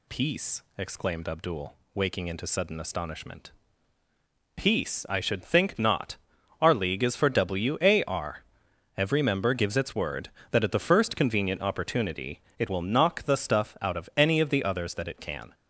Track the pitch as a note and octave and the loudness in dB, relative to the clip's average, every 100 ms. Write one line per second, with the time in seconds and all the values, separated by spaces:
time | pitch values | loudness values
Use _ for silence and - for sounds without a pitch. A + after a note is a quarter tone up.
0 | _ - D3 A2 - - _ - F#2+ - | _ -2 -2 -2 -8 -10 _ -8 -8 -4
1 | G2 E2+ E2 D#2+ F2+ D#2+ C#2+ - _ G2+ | -2 -2 -4 -6 -6 -6 -8 -14 _ 0
2 | F#2+ F#2+ F2 E2+ F2 - E2+ D#2+ D#2 F2+ | 0 0 -6 -6 -4 -4 -4 -6 -6 -6
3 | E2+ D#2 - E2 - _ _ _ _ _ | -6 -8 -12 -14 -16 _ _ _ _ _
4 | _ _ _ _ _ - G3+ G#3 - - | _ _ _ _ _ 0 2 2 -2 -8
5 | - G2 - G2 - E3+ F#3+ - A2 G2 | -4 -2 -2 -6 4 4 4 2 2 2
6 | - - _ _ _ _ D#3+ B2+ F#2 F#2+ | -2 -14 _ _ _ _ 4 4 2 0
7 | B2 - C#3+ B2+ F#2 G2 A#2 D#3 F#3+ G#3 | -2 2 2 2 0 0 -2 2 4 4
8 | - F2+ D2+ - _ _ _ _ _ - | 0 -4 -6 -10 _ _ _ _ _ -4
9 | G2 C#3+ C3+ G2 A2 B2+ G2+ A#2 C3+ G#2+ | 0 2 2 2 0 2 0 0 -2 -2
10 | E2 C#2 - - - A#2 G#2+ A2 - F#3 | -2 -4 -8 -18 0 0 2 0 4 4
11 | A3+ - C#3 G#2+ G2 F#2+ G2 F#2+ F2 B2+ | 4 0 2 2 0 0 -2 -2 -2 -2
12 | G2+ D#2 C2 F2 _ _ A2 F#2 F2 A#2+ | -2 -4 -10 -12 _ _ -2 -2 2 4
13 | E3 - - C#3 - A2 G#2+ - - G2+ | 4 2 -2 -2 2 0 0 -4 -4 -4
14 | F#2+ - D3+ D#3+ D3+ C#3+ G2 F2+ E2+ - | -4 2 4 4 2 0 0 -2 -4 -6
15 | E2+ - - C#2+ A#1 _ | -8 -8 -10 -10 -12 _